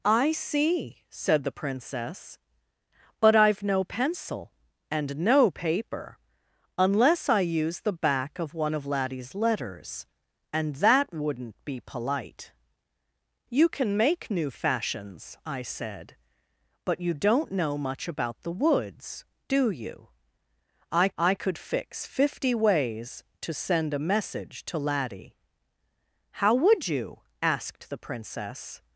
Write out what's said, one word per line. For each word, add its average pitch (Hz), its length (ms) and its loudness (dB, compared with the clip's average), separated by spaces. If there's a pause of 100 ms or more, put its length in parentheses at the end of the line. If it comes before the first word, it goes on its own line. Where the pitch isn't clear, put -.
"I 233 280 4
see," 294 760 -2
said 151 340 0
the 135 80 -2
Princess. 127 880 -8 (800)
"But 220 160 8
I've 214 260 6
no 196 220 2
pencil, 233 680 -4 (380)
and 147 280 -2
no 220 340 4
paper, 160 680 -4 (600)
unless 214 520 4
I 214 120 4
use 165 400 0
the 208 120 0
back 139 460 -2
of 165 160 -4
one 156 180 0
of 143 140 -4
Laddie's 131 480 -4
letters, 185 720 -4 (440)
and 156 260 -2
that 240 360 4
wouldn't 135 420 -4 (100)
be 131 160 -6
polite." 127 680 -6 (960)
"You 302 220 4
can 208 260 0
make 240 360 0
new 165 180 0
fashions," 110 960 -4
I 139 160 -6
said, 104 560 -10 (640)
"but 170 160 -2
you 175 140 -2
don't 214 380 0
know 160 260 0
much 135 300 -4
about 127 340 -4
the 170 100 -6
woods, 170 720 -2 (240)
do 269 220 2
you? 120 400 -8 (840)
I 180 260 4
I 185 180 2
could 180 220 -2
fix - 480 -4
fifty 269 480 0
ways 143 680 0 (200)
to 170 100 -4
send 160 400 0
a 143 60 0
message 151 680 -4
to - 140 -4
Laddie." 143 580 -4 (1040)
"How 208 100 6
would 330 360 4
you?" 123 340 -4 (180)
asked - 480 -2
the 139 100 -6
Princess. - 840 -10 (140)